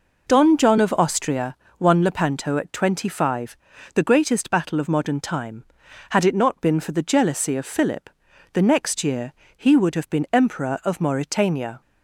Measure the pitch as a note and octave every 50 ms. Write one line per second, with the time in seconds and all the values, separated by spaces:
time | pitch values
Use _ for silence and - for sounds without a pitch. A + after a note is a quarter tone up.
0 | _ _ _ _ _ - B3+ B3+ D4+ D#4+ D#4+ C#4+ C4+ A3+ A3 A3 G#3+ G3 - -
1 | F3 D#3 - - - - C#3 C3 B2 B2+ - _ _ _ _ _ F3+ F3 E3+ E3+
2 | F3 F#3+ - - E3+ D3 C#3 C3+ - D3 C#3+ D3 - - - - G3 F#3+ F#3+ F3+
3 | - G3 - - D#3+ C#3 B2+ A#2+ A#2+ - - _ _ _ _ - - - _ F#3+
4 | E3 - A#3 D4 D#4 - B3 G3+ - - - F3 - - E3 D3+ D3 E3 D#3+ D3+
5 | D3 - C#3+ C#3+ - - F3 C#3+ A#2 A2+ A2 A2+ - _ _ _ _ - - -
6 | - _ - G3 E3 F#3+ F3+ G3 A#3 C4 - _ - E3 D#3 D#3+ - - D3+ E3+
7 | D#3 - - C#4+ B3+ F3 C#3 - - - C3+ C3 C3+ - - - D4+ F3+ - -
8 | _ - _ _ _ _ _ _ _ _ _ F3+ F#3 A3 D#4 D4 - - - -
9 | - D3 C3 A#2+ A#2+ D#3 _ _ _ _ _ _ - B3+ D4 C#4 F#3+ E3+ - E3+
10 | D#3 _ - D3+ D3+ _ - B3 B3+ A#3+ - - C#3 C3 C3+ - - G3+ F3 -
11 | F3 D3 C#3 C3 D3 _ - G#3 G#3 F#3+ E3 C3+ A#2+ A#2 A#2 C3 _ _ _ _